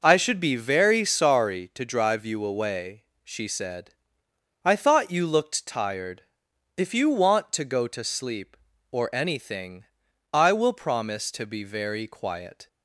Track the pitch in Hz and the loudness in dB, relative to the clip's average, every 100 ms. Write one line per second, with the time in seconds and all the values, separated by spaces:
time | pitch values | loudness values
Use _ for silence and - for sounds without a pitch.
0 | 160 185 - 202 170 123 113 147 208 226 | 8 6 4 -2 -2 -2 0 2 4 2
1 | 202 - 151 131 107 92 90 - 120 120 | 0 2 4 4 2 -2 -10 -10 -4 0
2 | 110 110 110 107 104 101 107 92 90 107 | 0 0 -4 -4 -4 -2 -4 -4 -8 -16
3 | _ _ - - 107 - 95 90 87 _ | _ _ -16 -10 -8 -6 -8 -10 -14 _
4 | _ _ _ _ _ _ 175 202 285 302 | _ _ _ _ _ _ 0 2 4 4
5 | 226 175 170 156 151 - - - 101 95 | 2 -2 2 2 0 -8 -6 -4 -4 -4
6 | 92 90 _ _ _ _ _ - 180 233 | -8 -12 _ _ _ _ _ -6 -2 2
7 | 302 254 185 208 - - 135 127 120 - | 2 4 4 4 0 -8 -2 -2 -2 -6
8 | 113 - 127 110 92 _ _ _ _ 123 | -8 -6 -6 -6 -8 _ _ _ _ -4
9 | 117 123 170 139 - 98 92 90 - _ | -2 -2 -4 -4 -6 -8 -8 -14 -20 _
10 | _ _ _ 147 170 214 247 - 156 120 | _ _ _ 4 4 6 0 0 -2 -2
11 | 110 107 - - 110 107 101 107 104 107 | -2 -6 -8 -8 -8 -8 -8 -6 -4 -4
12 | 110 - 101 87 90 - - _ | -8 -8 -6 -6 -10 -18 -20 _